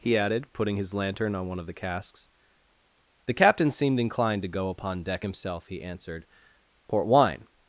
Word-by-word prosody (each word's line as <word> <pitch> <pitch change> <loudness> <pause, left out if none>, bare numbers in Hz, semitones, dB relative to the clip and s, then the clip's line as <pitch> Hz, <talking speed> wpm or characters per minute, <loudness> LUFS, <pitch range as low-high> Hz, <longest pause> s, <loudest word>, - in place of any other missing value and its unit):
he 115 -1 +3
added, 110 +6 0
putting 105 -2 -2
his 100 0 -5
lantern 100 +1 -2
on 90 -1 -5
one 90 0 -6
of 85 - -11
the - - -9
casks. - - -8 1.0
The - - -1
captain 160 -3 +7
seemed 135 -2 +2
inclined 115 -3 0
to 95 - -5
go 95 +1 -3
upon 95 -1 -6
deck 95 +2 -4
himself 95 -4 -6
he 95 - -11
answered: 90 -2 -10 0.6
"Port - - +1
wine." - - +6
100 Hz, 180 wpm, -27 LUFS, 90-110 Hz, 1.0 s, captain